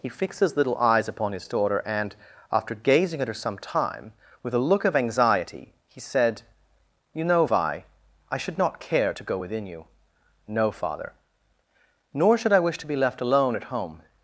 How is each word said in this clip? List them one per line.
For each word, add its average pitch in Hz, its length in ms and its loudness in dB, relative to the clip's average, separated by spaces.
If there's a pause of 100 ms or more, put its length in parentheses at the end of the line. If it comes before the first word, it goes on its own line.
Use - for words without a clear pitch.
He 131 80 -6
fixed - 300 -6
his 180 180 2
little 131 200 2
eyes 113 300 4
upon 104 240 -4
his 92 160 -8
daughter, 101 380 0
and, 107 300 -2 (360)
after 110 220 -2
gazing 147 480 2
at 127 60 -2
her 113 80 -6
some 101 240 -6
time, 113 540 -6 (280)
with 117 120 -6
a 123 60 2
look 175 240 2
of 180 120 0
anxiety, 113 800 0 (140)
he - 120 -20
said: 117 420 0 (720)
'You 160 100 -6
know, 170 220 4
Vi, 90 420 0 (460)
I 135 60 -4
should 160 200 -8
not 185 220 -2
care 110 340 0
to 87 120 -10
go 101 160 -4
within 98 300 -6
you.' 82 180 -12 (600)
'No, 110 240 0
father; 82 420 -6 (1000)
nor 196 240 4
should 220 160 2
I 196 60 6
wish 170 200 0
to 151 80 -14
be 147 100 -2
left 131 240 0
alone 131 340 2
at 101 100 -6
home.' 85 360 -8 (220)